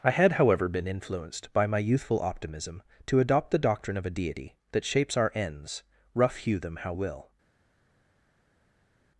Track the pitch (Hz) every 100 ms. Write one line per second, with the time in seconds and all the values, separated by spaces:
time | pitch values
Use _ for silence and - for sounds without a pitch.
0 | 131 127 190 165 131 92 90 90 90 95
1 | - 92 82 - - 104 104 107 104 135
2 | - 113 90 - 78 78 87 82 _ _
3 | - 131 127 139 - 170 123 107 - 98
4 | 92 87 85 71 67 _ _ - - 135
5 | 143 127 113 110 92 73 76 - _ _
6 | _ 120 123 - 120 98 82 82 92 87
7 | 95 69 - _ _ _ _ _ _ _
8 | _ _ _ _ _ _ _ _ _ _
9 | _